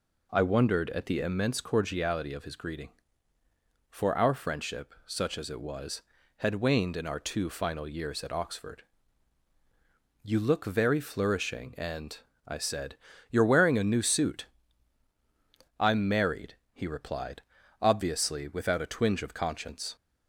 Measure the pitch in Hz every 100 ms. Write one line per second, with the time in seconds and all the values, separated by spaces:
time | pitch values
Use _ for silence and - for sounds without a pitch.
0 | _ _ _ 98 92 107 123 90 80 -
1 | - 82 78 92 107 123 - 117 98 90
2 | 82 85 71 69 76 - 82 76 67 _
3 | _ _ _ _ _ _ _ _ _ -
4 | 98 85 120 135 - 76 - - - -
5 | - - 92 - 73 62 73 69 71 -
6 | _ _ _ _ 107 101 127 135 90 82
7 | 80 73 - 110 87 - 90 78 76 78
8 | 78 - - 82 85 - - - _ _
9 | _ _ _ _ _ _ _ _ _ _
10 | _ _ 104 107 110 170 107 95 113 151
11 | 143 - 101 98 - 120 127 - 85 80
12 | 78 - _ _ - 76 - 76 69 -
13 | - - _ 117 110 139 180 120 101 117
14 | - - 139 - - _ _ _ _ _
15 | _ _ _ _ _ _ _ _ 107 110
16 | 101 104 95 73 - - _ - 90 76
17 | - 67 - - _ _ _ _ 110 107
18 | 90 78 - 76 71 90 90 87 78 -
19 | 113 95 - - 82 76 - 71 - -
20 | _ _